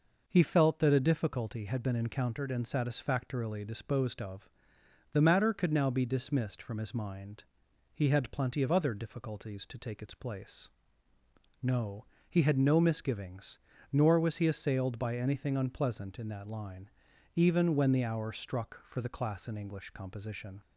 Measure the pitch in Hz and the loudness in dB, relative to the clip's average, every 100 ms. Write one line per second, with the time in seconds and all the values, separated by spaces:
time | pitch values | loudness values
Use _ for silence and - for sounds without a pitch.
0 | _ _ _ 180 160 175 160 - 151 143 | _ _ _ 4 6 6 4 4 4 4
1 | 135 160 156 127 110 117 101 127 127 117 | 4 2 0 -2 -6 -6 -4 -2 0 0
2 | 117 - 123 113 135 123 117 139 120 - | -2 0 -2 -2 -4 -4 -2 -2 -2 -4
3 | - 127 - 127 113 107 104 - - 139 | -2 -2 -2 -4 -4 -6 -8 -10 -2 0
4 | 127 - 101 95 _ _ _ _ _ _ | 0 -4 -10 -10 _ _ _ _ _ _
5 | _ 151 156 185 220 208 175 151 139 127 | _ 4 6 6 4 0 0 2 2 0
6 | 123 127 - 139 107 - - 110 107 113 | 0 -2 0 -2 -2 -8 -8 -6 -4 -4
7 | 104 98 98 101 _ _ _ _ _ - | -6 -8 -12 -14 _ _ _ _ _ -2
8 | 147 147 120 - 131 147 131 180 151 104 | 2 2 0 -4 -2 0 2 2 0 -4
9 | 110 117 113 107 - 101 - 120 120 107 | -8 -10 -10 -10 -10 -12 -12 -10 -10 -10
10 | 104 - 127 101 107 - - _ _ _ | -12 -10 -8 -8 -10 -16 -16 _ _ _
11 | _ _ _ _ _ _ 123 127 107 101 | _ _ _ _ _ _ -2 -2 -2 -8
12 | - _ _ 175 147 135 139 156 170 156 | -16 _ _ 2 4 4 6 6 4 2
13 | - 104 92 95 - - _ - - 139 | -4 -4 -6 -12 -14 -16 _ -20 -2 4
14 | 151 165 165 - 160 156 147 131 131 117 | 6 6 2 2 0 2 0 0 0 -2
15 | 120 120 127 139 143 135 131 - 135 - | -4 -2 -2 0 -2 0 -2 0 -2 -2
16 | 98 110 110 104 101 110 101 92 95 _ | -10 -8 -8 -8 -8 -8 -8 -10 -16 _
17 | _ _ _ - 175 170 175 143 135 131 | _ _ _ 2 4 4 4 4 4 4
18 | 120 113 110 - - 127 113 - - 127 | 0 -2 -4 -8 -4 -4 -4 -12 -8 -6
19 | 120 - 117 98 - 107 101 98 - - | -6 -4 -6 -4 -8 -8 -8 -10 -12 -12
20 | 95 101 107 104 104 98 _ | -10 -8 -8 -10 -12 -16 _